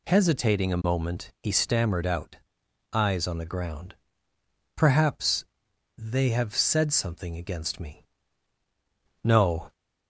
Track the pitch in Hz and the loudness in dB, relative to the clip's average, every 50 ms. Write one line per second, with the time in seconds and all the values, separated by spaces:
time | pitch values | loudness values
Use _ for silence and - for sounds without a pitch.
0 | _ - 175 208 196 175 147 - - 110 104 98 95 92 90 87 - 87 87 82 | _ 4 2 4 4 4 2 2 2 0 2 2 2 0 0 0 2 2 0 0
1 | 82 85 87 101 - - _ _ - 107 95 - - - 120 117 117 110 95 87 | 0 -2 -4 -6 -8 -14 _ _ -6 -2 -2 -2 0 0 0 0 2 0 0 0
2 | 85 90 87 78 - - - - _ _ _ _ _ _ _ _ _ _ - 113 | 0 -2 -2 -2 -4 -10 -20 -20 _ _ _ _ _ _ _ _ _ _ -2 0
3 | 107 101 95 90 85 90 85 82 82 80 92 90 87 85 78 76 90 92 - _ | 0 2 0 -2 -2 -4 -4 -4 -6 -4 -4 -4 -4 -4 -6 -8 -10 -14 -16 _
4 | _ _ _ _ _ _ _ _ _ _ _ _ _ _ _ - 160 147 127 151 | _ _ _ _ _ _ _ _ _ _ _ _ _ _ _ 2 4 4 6 4
5 | 156 151 - _ - - - - - _ _ _ _ _ _ _ _ _ _ - | 2 0 -2 _ -4 -4 -4 -4 -8 _ _ _ _ _ _ _ _ _ _ -12
6 | 110 110 117 135 135 123 117 123 120 110 - - - - - 156 156 151 - - | -10 -4 -2 0 0 2 0 0 -2 -2 -2 -2 -2 2 2 2 2 2 0 -2
7 | - 90 82 - 95 87 82 82 87 - 90 82 80 - - - 82 76 - - | -2 -4 -6 -6 -8 -6 -6 -6 -6 -6 -6 -6 -6 -6 -8 -8 -10 -10 -10 -14
8 | _ _ _ _ _ _ _ _ _ _ _ _ _ _ _ _ _ _ _ _ | _ _ _ _ _ _ _ _ _ _ _ _ _ _ _ _ _ _ _ _
9 | _ _ _ _ - 117 113 113 101 87 85 80 - - _ _ _ _ _ _ | _ _ _ _ 2 4 6 6 6 4 2 -2 -6 -10 _ _ _ _ _ _
10 | _ | _